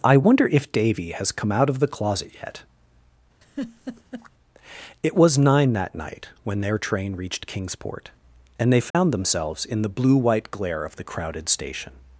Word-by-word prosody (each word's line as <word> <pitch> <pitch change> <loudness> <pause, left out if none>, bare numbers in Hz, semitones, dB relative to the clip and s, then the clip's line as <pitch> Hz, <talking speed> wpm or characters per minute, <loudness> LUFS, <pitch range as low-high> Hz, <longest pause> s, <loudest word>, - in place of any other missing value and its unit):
I 130 +3 +8
wonder 250 - +6
if 145 -2 +1
Davy 105 -6 -1
has 95 +2 -2
come 105 - -3
out 135 +7 +3
of 130 -2 -2
the 145 - +3
closet 105 -6 -4
yet." - - -14 2.4
It - - -1
was 165 -4 +6
nine 140 -2 +5
that 95 -4 -4
night - - -12
when 100 0 -5
their 105 +1 -2
train 100 -2 -4
reached 90 -1 -7
Kingsport, 95 -2 -9 0.5
and 125 +2 +3
they 120 - +6
found 170 +6 +1
themselves 85 -4 -1
in 110 -3 -3
the 105 -2 -5
blue 130 +2 +4
white 120 -4 +1
glare 100 -4 -5
of - - -11
the - - -12
crowded - - -9
station. - - -1
110 Hz, 165 wpm, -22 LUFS, 100-140 Hz, 2.4 s, I